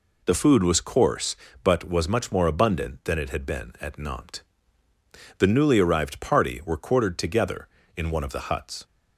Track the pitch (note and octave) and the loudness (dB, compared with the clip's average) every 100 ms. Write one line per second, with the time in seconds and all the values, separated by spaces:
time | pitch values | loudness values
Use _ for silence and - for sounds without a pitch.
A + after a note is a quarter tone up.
0 | _ _ - F2+ D3+ B2+ F2+ F2+ - C3 | _ _ -2 2 4 6 4 0 0 2
1 | F2 A1+ - - - - F#2+ E2+ - E2+ | 2 0 -8 -10 -18 -2 0 0 0 -2
2 | E2 A#2 - F#2+ E2+ D#2 A2+ D#2+ A#1+ C#2+ | 0 -4 -2 0 0 2 0 0 -4 -8
3 | - D#2+ C#2 D2 C2+ C#2+ A1+ - D2+ - | -6 -4 -4 -8 -6 -8 -10 -12 -12 -10
4 | D2 C2 - - _ _ _ _ _ _ | -10 -10 -12 -18 _ _ _ _ _ _
5 | _ - - _ F#2+ B2 D3+ A2+ F2 E2 | _ -20 -20 _ 2 4 4 4 4 2
6 | D2 - - C#3+ E2 B1 E2 D#2+ - B2+ | 0 -8 0 2 2 -4 -6 -6 0 0
7 | G#2+ E2 F2 A2 F#2+ - - _ _ - | 0 -2 -2 -2 -2 -6 -14 _ _ -8
8 | D#2+ D#2+ C#2+ C2 - - - - - _ | -4 -4 -4 -8 -6 -6 -6 -16 -16 _
9 | _ | _